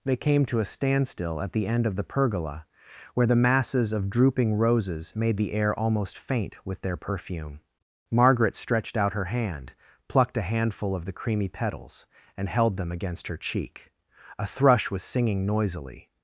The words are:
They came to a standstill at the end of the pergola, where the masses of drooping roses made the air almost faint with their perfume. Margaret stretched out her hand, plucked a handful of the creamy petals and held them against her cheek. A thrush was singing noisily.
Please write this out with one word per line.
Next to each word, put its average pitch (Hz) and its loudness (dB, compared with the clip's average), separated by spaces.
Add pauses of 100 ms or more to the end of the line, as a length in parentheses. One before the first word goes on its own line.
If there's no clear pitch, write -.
They 135 2
came 143 2
to 117 0
a 107 0
standstill 127 0
at 92 -4
the 107 0
end 117 0
of 101 0
the 95 -2
pergola, 85 -2 (480)
where 120 4
the 120 4
masses 123 2
of 98 -2
drooping 120 4
roses 104 0
made 110 0
the 101 0
air 107 0
almost 107 0
faint 117 -4 (100)
with 95 -6
their 90 -2
perfume. 80 -6 (500)
Margaret 120 4
stretched - -2
out 101 0
her 101 -2
hand, 90 -6 (340)
plucked 127 2
a 104 0
handful 107 -2
of 85 -6
the 95 -6
creamy 104 -2
petals 73 -8 (320)
and 98 -4
held 107 2
them 87 -4
against 87 -6
her 82 -6
cheek. - -6 (480)
A 101 -4
thrush 131 4
was 95 -4
singing 107 0
noisily. 87 -2 (140)